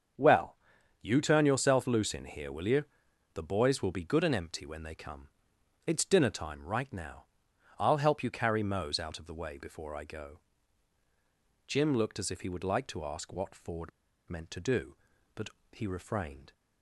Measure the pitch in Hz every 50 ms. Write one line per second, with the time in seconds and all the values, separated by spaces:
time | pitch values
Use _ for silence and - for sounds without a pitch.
0 | _ _ _ - 131 151 127 87 - - - _ _ _ _ _ _ _ _ _
1 | - 92 113 151 151 - 151 151 151 143 135 127 - 139 131 131 - 131 117 110
2 | 104 - - 67 67 69 - 76 73 69 69 76 87 104 127 147 143 _ _ _
3 | _ _ _ _ _ _ _ - 80 80 98 104 120 131 139 - - 95 85 98
4 | 82 - - 156 202 240 123 98 85 80 - - 76 71 78 80 80 80 78 -
5 | - 73 76 69 69 - _ _ _ _ _ _ _ _ _ _ _ - - -
6 | - _ 196 190 139 110 - - 85 78 73 71 73 82 101 120 139 139 - 92
7 | 82 73 67 - - _ _ _ _ _ _ _ _ _ - - 98 117 147 147
8 | 143 151 147 - - 120 - - 120 117 110 110 107 98 98 95 82 73 78 -
9 | 82 78 78 - 80 82 80 80 85 78 73 69 - 82 - - 80 76 76 73
10 | 76 78 80 78 73 71 76 - _ _ _ _ _ _ _ _ _ _ _ _
11 | _ _ _ _ _ _ _ _ _ _ _ _ _ - - 135 151 156 139 117
12 | 107 - - - 98 - 92 - - 98 87 87 - 92 98 123 139 - - 90
13 | 76 73 73 78 - - - 87 95 - - - _ - 85 82 82 80 _ _
14 | _ _ _ _ _ _ 87 80 80 _ - 90 87 131 127 101 - - - _
15 | _ _ _ _ _ _ _ - 107 - - _ _ _ - - 110 98 92 87
16 | - - 113 104 87 73 69 69 71 - _ _ _ _ _ _